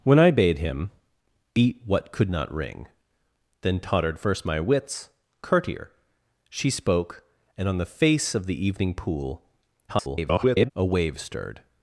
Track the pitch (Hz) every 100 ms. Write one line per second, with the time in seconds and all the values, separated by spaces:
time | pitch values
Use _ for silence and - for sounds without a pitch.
0 | 131 147 175 123 90 73 82 67 95 _
1 | _ _ _ _ _ 120 120 - 110 98
2 | - - 101 87 69 76 62 50 - _
3 | _ _ _ _ _ _ 95 90 - 92
4 | 80 78 104 92 85 78 87 139 - -
5 | - _ _ _ - 180 175 - - _
6 | _ _ _ _ _ - 139 - - 87
7 | 87 - _ _ _ - 95 92 87 -
8 | 160 156 - 113 92 78 98 95 92 85
9 | - 78 67 65 _ _ _ _ _ 104
10 | - 69 78 90 127 120 131 - 95 90
11 | 80 - - - 50 - _ _